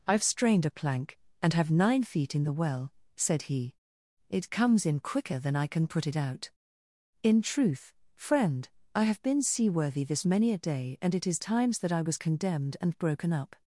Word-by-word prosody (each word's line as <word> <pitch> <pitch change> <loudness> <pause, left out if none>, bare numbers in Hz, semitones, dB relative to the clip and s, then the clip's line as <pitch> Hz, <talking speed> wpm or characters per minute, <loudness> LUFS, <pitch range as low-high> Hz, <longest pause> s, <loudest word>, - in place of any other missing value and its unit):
'I've 205 +3 +3
strained 215 -9 +4
a 155 - 0
plank, 140 -2 -4 0.2
and 170 -2 +3
have 165 -1 +2
nine 210 +11 +5
feet 155 - -3
in 145 - +1
the 145 0 -1
well,' 140 -4 -3 0.2
said 160 -7 +1
he. 130 -2 -5 0.5
'It 185 -1 -3
comes 225 -2 +4
in 150 -3 +1
quicker 275 - -4
than 140 +1 -2
I 145 +1 0
can 160 +1 0
put 160 -1 -3
it 145 - -3
out. 140 -4 -4 0.7
In 225 0 +6
truth, 215 - -1 0.2
friend, 170 - 0 0.2
I 215 - +2
have 215 -1 +1
been 275 +2 +1
seaworthy 165 - +1
this 145 +2 -2
many 205 +6 +4
a 210 - -1
day, 135 -6 -5
and 180 0 0
it 185 -1 -1
is 175 -3 +1
times 230 +5 +1
that 180 -1 -2
I 165 -1 +1
was 160 -1 -1
condemned 155 -4 -2
and 175 -2 -2
broken 165 +1 -1
up. 140 -4 -5
165 Hz, 195 wpm, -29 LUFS, 145-210 Hz, 0.7 s, In